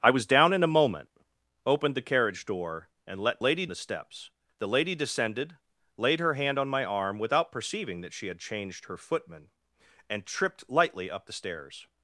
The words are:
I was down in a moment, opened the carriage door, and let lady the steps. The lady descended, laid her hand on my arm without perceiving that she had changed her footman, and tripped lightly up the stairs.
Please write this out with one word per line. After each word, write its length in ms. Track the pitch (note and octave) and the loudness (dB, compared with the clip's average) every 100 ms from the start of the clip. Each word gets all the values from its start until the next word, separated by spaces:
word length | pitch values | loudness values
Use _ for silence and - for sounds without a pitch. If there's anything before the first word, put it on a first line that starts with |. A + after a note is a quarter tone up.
I 60 | A#2+ | 6
was 160 | B2+ | 4
down 260 | G#2+ C3+ E3+ | 6 6 8
in 120 | F#3+ | 6
a 40 | E3 | 4
moment, 420 | D#3 C#3+ D#2 B1 _ _ _ _ _ | 4 4 0 -10 _ _ _ _ _
opened 300 | B2 D3 D3 | 0 2 2
the 80 | B2+ | -2
carriage 440 | B2 C3 A2 F2+ | 0 2 2 -2
door, 440 | - F#2 E2+ E2 - _ | -6 -6 -6 -8 -14 _
and 140 | - F#2+ | -14 -2
let 240 | A2 - | -2 0
lady 280 | B2 E3 F3+ | 0 0 -4
the 80 | |
steps. 560 | F#2 - F2 - - - _ _ _ | -8 -8 -8 -8 -18 -20 _ _ _
The 80 | G2+ | 0
lady 280 | B2+ E3+ | 0 0
descended, 640 | E3+ C#3 - A2+ A2 D3+ E3+ _ _ _ - | -2 -4 -2 -2 -2 -8 -12 _ _ _ -2
laid 240 | B2 D#3+ | 0 2
her 140 | E3+ | 0
hand 220 | C#3 C#3+ C#3 | 0 0 0
on 120 | C#3 | 0
my 160 | C3+ | -2
arm 340 | G#2 G2+ G2 G#2 | 0 -2 -2 -2
without 320 | A2 D3 E3+ | 0 2 0
perceiving 500 | B2 - G#3 - F2 | -6 -6 -8 -8 -8
that 120 | F2 | -10
she 140 | - G2 | -10 -10
had 120 | F2 | -10
changed 460 | - G#2+ G2 F2 | -8 -8 -8 -12
her 120 | - F2+ | -14 -14
footman, 520 | - D#3+ - D#2+ D2+ _ _ _ _ _ _ | -4 -4 -4 -20 -20 _ _ _ _ _ _
and 160 | G#2+ | -8
tripped 440 | - - F#3+ - - | -8 -2 -2 -4 -2
lightly 420 | C#3 E3+ F#2 F#2 | 0 2 -2 -8
up 160 | F#2 | -8
the 80 | - | -10
stairs. 540 | - G2 E2 C#2 - - _ | -10 -8 -10 -12 -18 -20 _